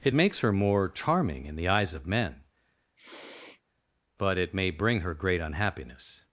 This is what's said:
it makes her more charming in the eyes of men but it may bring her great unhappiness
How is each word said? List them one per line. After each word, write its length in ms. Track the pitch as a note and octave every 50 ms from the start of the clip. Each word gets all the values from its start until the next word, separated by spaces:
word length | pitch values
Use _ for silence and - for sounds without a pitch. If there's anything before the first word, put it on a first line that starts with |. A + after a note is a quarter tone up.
| -
it 120 | C3+ B2
makes 260 | D3+ F3 G3+ G3+ -
her 120 | - A2+
more 360 | G2 G2 G2+ G2+ G2+ G2+ G2 F2+
charming 580 | - - - D3+ E3 F#3 D#3+ F#2+ C#2+ C2 C2+
in 100 | D2 D2+
the 120 | D#2 E2+ F#2
eyes 260 | G2 G#2 G2+ F#2 -
of 120 | D#2 C#2
men 380 | E2+ G2 A#2+ A2+ D#2+ - - - _ _ _ _ _ _ _ _ _ _ _ - - - - - - - - - - - _ _ _ _ _ _ _ _ _ _ _ _
but 200 | _ G2+ F#2+ F#2+
it 160 | F2+ F2+ E2 -
may 180 | F#2+ F#2+ F#2
bring 300 | D#2+ D2+ G2+ A2+ A#2+ G2+
her 120 | E2 F2+ D#2+
great 280 | D#2 F#2+ F#2 F2+ E2+
unhappiness 840 | D#2+ D#2 D#2 F2 G#2 G2+ - - B1+ A#1+ B1 - - - - - _ _